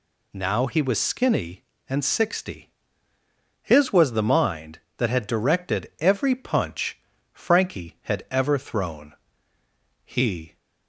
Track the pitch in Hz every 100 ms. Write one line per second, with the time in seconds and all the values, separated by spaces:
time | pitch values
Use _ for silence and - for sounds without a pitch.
0 | _ _ _ 98 92 107 131 165 135 117
1 | - - 254 160 85 92 _ _ _ 135
2 | 139 - 220 - - 82 - _ _ _
3 | _ _ _ _ _ _ - 269 269 190
4 | 147 110 107 151 120 80 78 78 _ -
5 | 113 123 107 113 117 175 - 101 - _
6 | 170 202 269 254 - 143 80 - - -
7 | _ _ _ - - 175 190 - 85 _
8 | - 101 - 131 131 143 - 110 90 78
9 | 76 _ _ _ _ _ _ _ _ _
10 | _ - 120 87 80 _ _ _